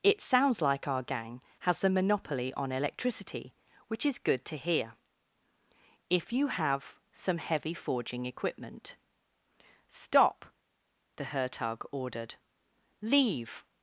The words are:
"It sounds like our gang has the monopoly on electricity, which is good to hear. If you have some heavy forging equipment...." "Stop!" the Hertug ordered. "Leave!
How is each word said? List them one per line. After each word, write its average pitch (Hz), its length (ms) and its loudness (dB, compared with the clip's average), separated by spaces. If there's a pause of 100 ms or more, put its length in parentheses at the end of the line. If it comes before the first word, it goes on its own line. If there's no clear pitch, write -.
"It - 180 4
sounds 254 400 4
like 139 260 2
our 131 160 0
gang 120 380 -6 (200)
has 175 180 4
the 190 100 2
monopoly 185 640 0
on 135 160 -2
electricity, 139 800 -4 (340)
which - 180 -4
is 285 120 0
good - 280 0
to 160 120 -6
hear. 135 360 -2 (1160)
If 180 240 2
you 269 140 2
have 147 520 -2 (120)
some - 260 -2
heavy 156 360 -2
forging 123 520 -4
equipment...." - 680 -6 (920)
"Stop!" - 580 2 (720)
the 139 80 -6
Hertug 123 680 -4
ordered. 120 440 -6 (640)
"Leave! 220 640 2 (180)